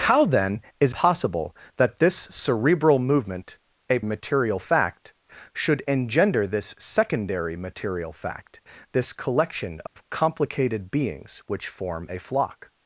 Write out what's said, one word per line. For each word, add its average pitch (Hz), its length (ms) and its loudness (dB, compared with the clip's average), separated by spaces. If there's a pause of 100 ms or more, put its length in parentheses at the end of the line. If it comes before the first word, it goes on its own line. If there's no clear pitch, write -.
How, 277 160 6
then, 104 380 2 (160)
is 127 160 2
possible 104 640 0 (200)
that 123 200 2
this 175 180 4
cerebral 143 840 2
movement, 120 580 -2 (320)
a 123 160 2
material 107 560 -2
fact, - 520 0 (400)
should - 360 0
engender 131 580 2
this 101 320 -4
secondary 92 800 -2
material 90 560 -6
fact, - 480 -12 (320)
this 127 200 0
collection 123 680 -4
of - 280 -18
complicated 127 800 -2
beings 113 580 -4
which 98 200 -6
form 85 440 -8
a 92 80 -8
flock? - 520 -4 (140)